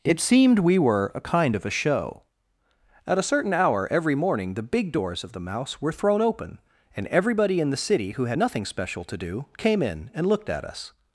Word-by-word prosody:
It 165 -1 +2
seemed 250 +5 +7
we 185 -1 +4
were 105 - +2
a - - -8
kind 165 -9 +1
of 105 - -4
a - - -3
show. - - -1 0.8
At 185 - +1
a - - +3
certain 205 0 0
hour 185 +2 +2
every 160 -3 +1
morning 110 - -1
the 115 - -6
big 175 - -2
doors 90 - -3
of - - -15
the 95 - -10
mouse 95 +12 -7
were 155 +3 -1
thrown 205 +5 +1
open 225 -1 -2 0.4
and - - -6
everybody 210 -7 +2
in 150 - 0
the 135 - -1
city 100 -6 0
who 130 +2 -3
had 120 - -2
nothing 235 - -1
special 90 -2 -7
to - - -9
do 100 +9 -8
came 215 -3 +2
in 80 +10 -5
and 165 +4 -3
looked 210 +1 0
at - - -5
us. - - -11
160 Hz, 220 wpm, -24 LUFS, -, 0.8 s, seemed